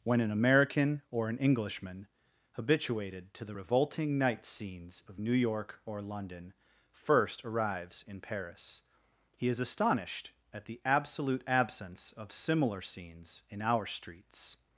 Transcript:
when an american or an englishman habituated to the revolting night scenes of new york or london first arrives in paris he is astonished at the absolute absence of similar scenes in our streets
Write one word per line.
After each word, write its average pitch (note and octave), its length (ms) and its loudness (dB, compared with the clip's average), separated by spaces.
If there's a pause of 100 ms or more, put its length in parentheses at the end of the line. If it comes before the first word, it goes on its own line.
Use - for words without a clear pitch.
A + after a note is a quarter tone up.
when A#2+ 160 4
an A2 120 2
american C#3 800 4
or A2+ 180 0
an A#2 80 -4
englishman G#2 680 0 (460)
habituated G#2+ 840 -2
to A#2 100 -10
the G#2 100 -8
revolting C#3 680 0
night B2+ 260 2
scenes F2+ 640 -10
of F#2+ 140 -10
new A2+ 140 2
york A2 520 0
or G#2 160 -6
london F#2+ 500 -8 (380)
first - 540 2
arrives G#2 640 -2
in G2 120 -10
paris - 640 -8 (540)
he A#2+ 100 -2
is A#2+ 140 2
astonished - 720 0 (200)
at G#2+ 140 -12
the A2+ 180 -10
absolute C3+ 640 2
absence G#2+ 680 0
of G#2+ 160 -10
similar C3 500 2
scenes E2+ 680 -12
in G#2 120 -8
our A2 240 2
streets - 720 -10 (220)